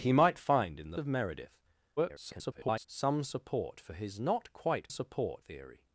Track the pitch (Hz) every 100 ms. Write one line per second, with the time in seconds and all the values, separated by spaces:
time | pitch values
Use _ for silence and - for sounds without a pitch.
0 | 127 131 170 170 - 139 92 73 78 82
1 | 143 131 98 73 - _ _ _ _ -
2 | 175 - - - - - - 110 - -
3 | 139 147 139 127 - 127 - - - 85
4 | 104 98 135 226 - - 165 131 - -
5 | - - 107 - - 73 65 - _